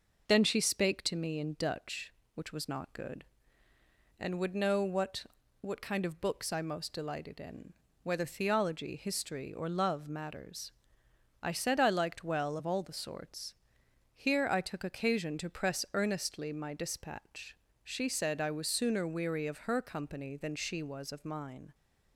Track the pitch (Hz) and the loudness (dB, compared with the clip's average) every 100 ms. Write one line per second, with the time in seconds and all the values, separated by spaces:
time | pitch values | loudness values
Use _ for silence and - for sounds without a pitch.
0 | _ _ - 214 208 220 - - 196 196 | _ _ 6 8 8 6 4 4 4 4
1 | - 170 165 156 151 151 160 - - - | -2 -2 -2 0 -2 0 0 0 -6 -10
2 | - _ _ - - 156 - 135 - - | -10 _ _ -10 -6 -6 -2 -4 -4 -6
3 | - - - _ _ _ _ _ _ _ | -6 -8 -12 _ _ _ _ _ _ _
4 | _ _ 180 180 185 196 202 202 196 185 | _ _ -2 0 0 4 4 4 4 2
5 | 190 - - _ _ _ 196 - - 196 | 0 -2 -12 _ _ _ -6 -6 -2 0
6 | 180 160 196 - - 160 160 156 - - | 0 0 0 0 -2 -2 -2 -4 -4 -4
7 | 151 147 160 - - - - - _ _ | -4 -4 -8 -12 -12 -12 -14 -20 _ _
8 | 175 175 170 - 196 214 185 160 143 151 | -2 0 0 0 4 4 4 0 -6 -6
9 | 202 190 - 143 - - 165 175 190 151 | -4 -4 -4 -6 -6 -4 -2 2 2 2
10 | 147 151 156 - 67 - - _ _ - | -4 -6 -6 -8 -12 -12 -12 _ _ -20
11 | _ _ _ _ 170 170 247 262 247 180 | _ _ _ _ -4 0 2 6 6 6
12 | 170 - 165 156 147 151 156 190 170 156 | 2 -2 0 0 2 0 0 0 -2 -8
13 | - - - - - - _ _ _ _ | -8 -8 -10 -10 -12 -12 _ _ _ _
14 | _ _ 269 277 269 185 - 185 185 - | _ _ 2 4 4 2 0 -6 -6 0
15 | 233 226 165 151 175 - 190 170 - 196 | 2 2 0 -4 -6 0 0 0 -2 2
16 | 208 190 - - 151 151 151 147 170 - | 2 0 -2 -4 -4 -4 -4 -4 -4 -6
17 | - - _ - - - _ _ - - | -8 -10 _ -14 -14 -18 _ _ -10 -2
18 | 254 - 156 151 151 151 160 - 240 214 | 0 2 0 2 0 0 0 2 2 2
19 | 170 165 170 156 151 151 - 247 - 156 | 2 0 0 2 0 -2 0 0 0 -6
20 | 147 139 139 143 156 151 - 170 147 139 | -4 -6 -6 -4 -4 -2 -2 -4 -4 -6
21 | 139 147 156 156 139 131 151 - _ _ | -8 -8 -6 -4 -6 -10 -16 -20 _ _
22 | _ | _